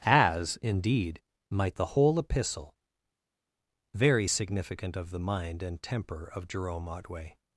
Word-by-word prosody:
As, 85 0 +6
indeed, 100 -5 0 0.3
might 100 -2 0
the 140 - 0
whole 150 +4 +7
epistle: - - -3 1.2
very 115 -4 +5
significant 95 -2 -1
of 90 -2 -7
the 90 -1 -6
mind 90 -3 -4
and 85 -2 -7
temper 95 -10 -6
of 90 +1 -10
Jerome 90 -2 -5
Otway. 85 -1 -11
90 Hz, 125 wpm, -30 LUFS, 85-100 Hz, 1.2 s, whole